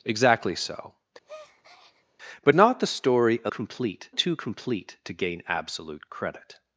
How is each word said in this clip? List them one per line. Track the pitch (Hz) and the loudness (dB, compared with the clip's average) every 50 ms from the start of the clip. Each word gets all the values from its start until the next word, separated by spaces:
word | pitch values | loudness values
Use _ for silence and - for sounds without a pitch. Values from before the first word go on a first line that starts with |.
| _ | _
Exactly | 117 113 107 127 123 117 - - 101 85 | -4 0 4 6 6 6 4 2 -4 -4
so, | - - - 82 - - - _ _ _ _ _ - _ _ 622 622 605 _ _ _ _ - - - - - _ _ _ _ _ _ - - - - _ | -4 -6 -8 -8 -12 -14 -18 _ _ _ _ _ -20 _ _ -18 -18 -18 _ _ _ _ -20 -20 -20 -20 -20 _ _ _ _ _ _ -20 -20 -20 2 _
but | 143 143 | 4 8
not | 165 208 240 254 254 | 8 6 6 6 2
the | 220 | -2
story | - - - - 135 123 120 120 113 117 117 - | -4 -4 0 2 2 4 6 4 4 2 2 -2
a | |
complete | 151 - - 110 - - - 127 110 87 _ - - | -6 -4 -4 -8 -10 -6 -4 -4 -4 -4 _ -16 -8
too | - - - 180 165 | -6 -4 -2 -2 -2
complete | - - 127 101 - - 127 123 92 - - - _ _ | -4 -6 -10 -10 -8 -4 -4 -4 -4 -6 -14 -20 _ _
to | - | -14
gain | 92 85 95 90 87 - - | -6 -4 -4 -4 -4 -6 -6
absolute | - 87 80 78 - - - 85 78 76 76 - _ | -4 -4 -4 -4 -8 -14 -14 -12 -12 -14 -14 -14 _
credit? | - - 101 87 - - - _ - _ _ _ _ | -10 -8 -8 -8 -8 -10 -20 _ -20 _ _ _ _